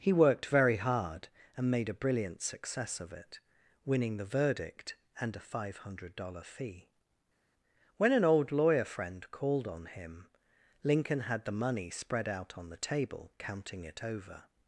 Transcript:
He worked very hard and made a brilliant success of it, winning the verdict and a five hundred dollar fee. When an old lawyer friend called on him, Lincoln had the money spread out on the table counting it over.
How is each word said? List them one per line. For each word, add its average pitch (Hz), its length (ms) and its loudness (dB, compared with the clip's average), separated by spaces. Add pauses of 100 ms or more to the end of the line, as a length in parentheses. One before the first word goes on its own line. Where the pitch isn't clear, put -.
He 196 120 4
worked 151 340 8
very 131 300 6
hard 95 520 -2 (260)
and 127 140 0
made 120 180 2
a 101 140 -6
brilliant 113 400 0
success - 580 -6
of 82 140 -10
it, - 260 -16 (460)
winning 120 320 0
the 101 80 -4
verdict 123 720 -2 (240)
and 113 160 -4
a - 100 -14
five 104 320 -6
hundred 92 380 -12
dollar 92 260 -8
fee. 95 480 -12 (1080)
When 220 120 4
an 247 140 4
old 160 260 6
lawyer 147 360 4
friend 92 460 -8
called 139 360 0
on 82 160 -8
him, 85 460 -14 (520)
Lincoln 147 380 2
had 110 240 -2
the 104 80 -4
money 107 380 -2
spread - 360 -4
out 95 300 -6
on 87 140 -12
the 80 80 -14
table 131 600 -4
counting 98 460 -8
it 78 180 -12
over. 98 420 -8 (240)